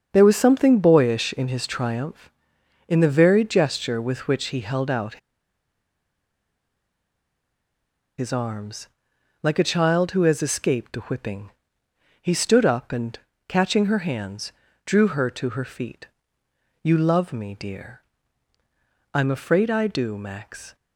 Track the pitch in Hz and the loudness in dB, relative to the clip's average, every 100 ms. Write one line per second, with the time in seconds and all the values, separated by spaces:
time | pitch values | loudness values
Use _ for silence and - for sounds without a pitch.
0 | _ 196 202 214 247 262 269 240 170 160 | _ 6 6 6 4 4 4 6 6 6
1 | 120 117 - - 127 127 - - 120 117 | 4 -2 -4 -6 -6 -6 -8 -6 -4 -4
2 | 147 - - _ _ _ _ _ _ 165 | -8 -12 -20 _ _ _ _ _ _ 2
3 | 160 139 170 208 220 196 147 - - 117 | 4 6 6 6 4 2 2 -2 -6 -4
4 | 117 127 - 131 - 135 101 135 135 127 | -4 -6 -2 -2 -2 -8 -6 -4 -2 -4
5 | 104 - _ _ _ _ _ _ _ _ | -6 -12 _ _ _ _ _ _ _ _
6 | _ _ _ _ _ _ _ _ _ _ | _ _ _ _ _ _ _ _ _ _
7 | _ _ _ _ _ _ _ _ _ _ | _ _ _ _ _ _ _ _ _ _
8 | _ - 123 127 117 107 104 - - _ | _ -10 -6 -4 -4 -8 -12 -14 -18 _
9 | _ _ _ _ 151 151 165 175 165 170 | _ _ _ _ -2 0 -2 0 2 2
10 | 180 190 165 151 147 - - 123 - 117 | 0 2 2 2 -4 -4 -2 -2 -4 -14
11 | - 127 113 101 101 _ _ _ _ _ | -8 -8 -8 -10 -14 _ _ _ _ _
12 | _ _ - 175 - 233 202 123 _ 123 | _ _ -4 -4 2 4 4 -2 _ -6
13 | 117 - _ _ - 185 190 220 202 220 | -6 -10 _ _ -4 -2 2 2 0 -2
14 | 165 120 98 101 - _ _ _ - 196 | -4 -6 -8 -12 -16 _ _ _ 0 2
15 | 214 143 123 - 127 131 123 - 117 - | 2 0 -4 -4 -6 -6 -10 -10 -12 -12
16 | - _ _ _ _ _ _ _ 160 160 | -20 _ _ _ _ _ _ _ 0 2
17 | 160 170 175 120 101 101 101 95 - - | 2 0 -2 -8 -10 -10 -12 -12 -16 -20
18 | _ _ _ _ _ _ _ _ _ _ | _ _ _ _ _ _ _ _ _ _
19 | _ 143 135 135 - 170 226 220 220 143 | _ -2 -2 -4 0 0 2 -2 -2 -4
20 | 117 104 101 98 - - - _ _ | -6 -6 -10 -12 -16 -20 -20 _ _